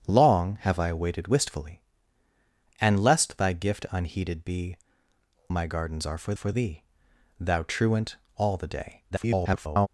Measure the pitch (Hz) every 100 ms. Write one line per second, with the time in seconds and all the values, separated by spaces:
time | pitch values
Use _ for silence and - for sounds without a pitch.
0 | - 104 151 92 87 104 101 90 85 82
1 | 85 82 82 139 - 76 78 82 _ _
2 | _ _ _ _ _ _ _ _ 110 98
3 | 113 156 - - 95 87 98 104 - 92
4 | 85 98 90 82 87 90 87 87 _ _
5 | _ _ _ _ _ 87 82 82 80 80
6 | 78 80 - 104 104 117 113 78 _ _
7 | _ _ _ _ 87 85 82 - 113 110
8 | 110 - _ - 104 92 76 69 - -
9 | _ 95 113 98 90 92 78 80 101